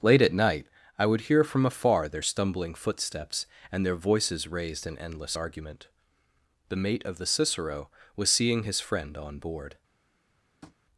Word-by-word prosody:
Late - - +9
at - - +6
night - - +2 0.3
I 105 - +3
would 110 +1 +3
hear 150 +7 +5
from 140 -3 +1
afar 125 -10 +2
their 75 +1 -7
stumbling 90 -1 -1
footsteps - - -4 0.3
and 95 +1 -1
their 90 -1 0
voices 90 -3 +1
raised 85 -2 -6
in - - -10
endless 80 -1 -7
argument. 80 -2 -9 0.8
The 90 - -5
mate 100 +5 -2
of 90 -2 -8
the 90 - -8
Cicero 80 - +1 0.3
was 100 -1 +3
seeing 120 -2 +4
his 100 -3 0
friend 75 -8 -5
on 75 -1 -11
board. 80 -3 -10
90 Hz, 160 wpm, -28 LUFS, 80-110 Hz, 0.8 s, Late